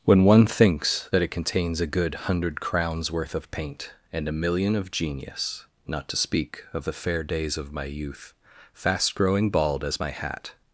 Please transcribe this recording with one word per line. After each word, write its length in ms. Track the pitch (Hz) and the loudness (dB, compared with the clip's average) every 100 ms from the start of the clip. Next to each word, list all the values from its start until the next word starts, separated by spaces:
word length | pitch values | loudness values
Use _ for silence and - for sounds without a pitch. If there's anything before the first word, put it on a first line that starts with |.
"When 200 | - 95 | 8 8
one 240 | 95 110 110 | 10 8 8
thinks 640 | - 107 78 - - - | 6 4 4 -2 -4 -2
that 120 | 92 | 0
it 100 | 85 | 0
contains 480 | - 80 92 85 82 | -4 -2 -2 -2 -2
a 60 | |
good 280 | 82 90 85 - - | -2 0 -2 -4 -2
hundred 320 | 90 85 76 | 0 -2 -4
crowns' 500 | - 87 85 80 82 | -2 -2 -2 -4 -4
worth 220 | 82 80 | -4 -4
of 160 | 80 - | -6 -6
paint, 460 | - 76 69 - - _ | -8 -8 -10 -16 -18 _
and 160 | 80 76 | -6 -4
a 100 | 78 | -2
million 360 | 87 90 98 | 0 0 0
of 160 | 107 92 | 0 -2
genius, 760 | - 80 69 - - - - - _ - | -4 -4 -4 -10 -8 -8 -8 -18 _ -8
not 200 | 76 - | -8 -6
to 80 | - | -6
speak 460 | - 87 73 - - | -2 -2 -2 -10 -10
of 140 | 82 | -6
the 80 | 73 | -6
fair 300 | - 90 85 | -6 -4 -4
days 340 | 78 80 78 78 | -2 -4 -4 -6
of 160 | 71 | -6
my 120 | 73 | -8
youth, 500 | 71 73 73 69 - _ _ - - | -8 -6 -8 -10 -18 _ _ -20 -20
fast 420 | - 95 92 - | -4 -2 0 -2
growing 340 | - 95 98 104 | 2 2 4 2
bald 340 | 82 76 71 | 2 2 0
as 180 | 73 - | -4 -4
my 120 | 73 | -6
hat! 440 | - 73 - - - _ | -6 -8 -8 -14 -20 _